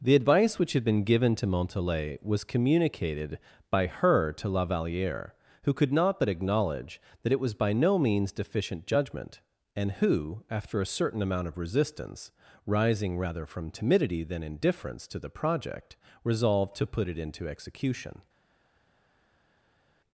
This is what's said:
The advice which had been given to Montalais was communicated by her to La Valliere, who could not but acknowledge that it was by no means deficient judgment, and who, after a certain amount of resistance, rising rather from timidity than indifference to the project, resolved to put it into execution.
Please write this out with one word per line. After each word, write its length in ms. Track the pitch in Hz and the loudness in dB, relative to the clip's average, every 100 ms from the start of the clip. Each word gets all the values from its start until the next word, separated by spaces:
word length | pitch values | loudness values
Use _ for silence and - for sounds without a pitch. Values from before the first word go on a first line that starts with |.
The 120 | 117 | 6
advice 420 | 139 120 165 220 - | 6 6 6 4 2
which 160 | 170 | 0
had 100 | 139 | 2
been 200 | 113 107 | 2 2
given 320 | 101 117 120 | 4 4 4
to 120 | 110 104 | 2 0
Montalais 680 | 90 87 98 87 80 76 71 | 0 0 -2 -2 -2 -2 -6
was 200 | 104 104 | -2 -2
communicated 920 | - 120 127 165 165 - 85 73 76 78 - - _ | 0 0 4 4 2 0 -4 -4 -6 -10 -14 -20 _
by 160 | 98 | 0
her 460 | 92 - 180 131 78 | 0 2 4 4 2
to 180 | 76 104 | -2 -2
La 160 | 95 | 0
Valliere, 680 | 87 87 85 87 92 60 50 _ _ _ | 0 -2 -2 -2 -2 -4 -10 _ _ _
who 100 | - | -4
could 180 | 135 139 | 0 2
not 240 | 147 185 190 | 4 2 0
but 100 | 117 | -2
acknowledge 720 | 85 95 107 92 69 62 - - - | 0 0 2 0 -2 -8 -16 -20 -6
that 100 | 117 | -2
it 80 | 131 | 0
was 140 | 127 | 0
by 180 | 104 104 | 0 0
no 280 | 107 165 196 | 4 4 4
means 320 | 131 101 98 | 2 2 0
deficient 560 | - 101 110 - 87 - | -4 -4 -4 -4 -8 0
judgment, 540 | 117 139 69 - - _ _ _ | 0 0 -8 -10 -16 _ _ _
and 160 | - 101 | -4 -4
who, 500 | 95 208 104 76 104 - | 0 2 2 -2 -10 -6
after 320 | 107 - 107 | -6 -4 -4
a 60 | 95 | -4
certain 340 | - 170 110 | -2 -2 0
amount 260 | 95 92 87 | -2 -2 -4
of 120 | 80 | -6
resistance, 720 | 85 117 151 - 53 50 - _ - - | -2 0 0 -4 -12 -12 -18 _ -20 -14
rising 540 | - 104 113 107 101 87 | -2 2 2 2 0 -2
rather 260 | 90 82 | -2 -4
from 240 | 78 - 80 | -8 -8 -8
timidity 540 | - 107 190 123 85 | -4 2 2 2 -2
than 180 | 80 85 | -4 -6
indifference 640 | 78 78 170 180 - 58 | -6 -2 -2 0 -8 -10
to 140 | - 90 | -10 -10
the 100 | 71 | -10
project, 680 | - 156 165 - - _ - - - | -4 -4 -2 -6 -10 _ -20 -20 -6
resolved 500 | 117 113 117 101 98 - | -2 2 4 4 2 -2
to 100 | - | -4
put 200 | 113 90 | -2 -2
it 120 | 82 | -4
into 280 | 78 - 82 | -6 -6 -8
execution. 760 | 73 - - 135 123 - - _ _ _ _ _ _ _ _ _ _ _ _ _ _ _ _ _ _ _ | -8 -14 -6 -4 -4 -8 -16 _ _ _ _ _ _ _ _ _ _ _ _ _ _ _ _ _ _ _